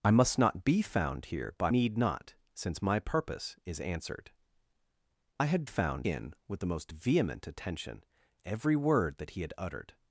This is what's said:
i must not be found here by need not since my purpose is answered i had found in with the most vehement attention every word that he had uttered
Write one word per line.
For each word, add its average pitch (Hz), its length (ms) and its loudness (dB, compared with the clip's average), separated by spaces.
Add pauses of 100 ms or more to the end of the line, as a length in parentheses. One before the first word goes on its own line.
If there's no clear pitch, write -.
i 107 60 6
must 120 300 6
not 104 240 2
be 180 180 4
found 71 440 -2
here 64 340 -6
by 85 140 2
need 120 260 2
not - 360 -2 (200)
since - 260 -6
my 101 200 0
purpose - 640 -6
is 85 160 -8
answered - 500 -6 (1040)
i 147 100 0
had 160 200 0
found 71 440 -2
in 71 260 -2 (160)
with 98 140 -6
the 92 40 -4
most 82 260 -4
vehement 82 580 0
attention 76 560 -10 (400)
every 120 320 0
word 139 420 2
that 76 120 -8
he 95 100 -8
had 76 180 -6
uttered - 360 -8 (160)